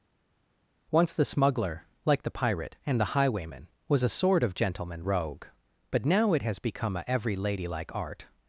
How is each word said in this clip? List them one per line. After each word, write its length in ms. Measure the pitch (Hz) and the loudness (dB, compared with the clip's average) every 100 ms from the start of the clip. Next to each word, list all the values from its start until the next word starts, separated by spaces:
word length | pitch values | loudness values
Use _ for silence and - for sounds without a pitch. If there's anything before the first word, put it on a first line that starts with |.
| _ _ _ _ _ _ _ _ _ | _ _ _ _ _ _ _ _ _
Once 220 | 156 170 | 2 4
the 100 | - | 2
smuggler, 640 | 143 - 139 123 95 80 - _ | 2 4 2 2 -2 -4 -12 _
like 200 | - 143 | 0 2
the 80 | - | 0
pirate 440 | - 123 90 76 - | -2 -2 0 -6 -8
and 160 | - 120 | -2 0
the 140 | 101 | 0
highwayman, 540 | 143 139 107 80 65 73 _ _ | 2 0 0 -6 -12 -18 _ _
was 140 | 139 | 2
a 80 | 123 | 2
sort 320 | - 185 185 | 2 2 4
of 140 | 117 - | 2 0
gentleman 480 | 104 87 87 82 | -2 -2 -6 -4
rogue. 420 | 90 95 80 71 - _ _ _ _ | -2 0 -2 -8 -18 _ _ _ _
But 120 | 123 | -2
now 300 | 117 190 220 | 2 2 2
it 80 | 156 | 2
has 160 | 110 101 | 0 -2
become 380 | 113 - 107 92 | -4 -2 -4 -2
a 80 | 82 | -2
every 300 | 127 110 95 | -2 -2 -2
ladylike 580 | 101 101 87 80 82 | -2 -2 -4 -6 -6
art. 320 | 107 80 - - _ | -6 -6 -10 -16 _